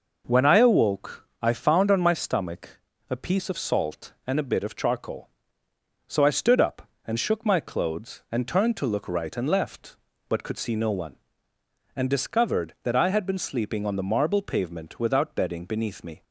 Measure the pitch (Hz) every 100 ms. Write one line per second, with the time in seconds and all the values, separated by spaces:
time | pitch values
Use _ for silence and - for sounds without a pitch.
0 | _ _ - 123 139 180 247 180 110 98
1 | - - _ _ 117 120 - 165 202 190
2 | 175 170 - 104 90 87 - - _ _
3 | _ 131 - 190 - 175 - 110 78 -
4 | - _ - 139 139 104 101 - 127 123
5 | - 67 - _ _ _ _ _ _ _
6 | _ - 143 143 - 240 90 - - _
7 | - 110 - 214 220 180 - 104 85 80
8 | 117 - _ 117 127 180 226 220 131 101
9 | - 87 82 - 135 190 127 - - _
10 | _ _ _ 110 - - - 110 110 98
11 | 80 - _ _ _ _ _ _ _ -
12 | 127 135 - 226 233 98 82 _ 123 120
13 | 175 208 185 190 - 131 104 107 104 98
14 | 95 113 156 202 196 117 87 85 80 -
15 | 117 135 160 - 90 85 87 110 110 -
16 | 87 78 _